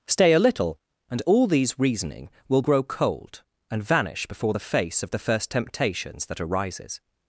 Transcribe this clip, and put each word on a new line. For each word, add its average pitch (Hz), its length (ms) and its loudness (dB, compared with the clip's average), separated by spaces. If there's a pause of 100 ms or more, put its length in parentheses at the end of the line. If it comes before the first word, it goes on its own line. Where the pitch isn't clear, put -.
Stay 175 260 6
a 160 60 6
little, 131 380 2 (320)
and 120 160 -4
all 233 220 6
these 135 320 2
reasoning 90 500 -2 (180)
will 131 140 4
grow 139 240 2
cold - 600 -4 (280)
and 107 120 -4
vanish 117 440 -2
before - 280 -2
the 104 80 -2
face - 440 -2
of 95 80 -8
the 113 80 -4
first - 320 -2
temptations 107 760 -4
that - 140 -8
arises. 92 600 -4 (280)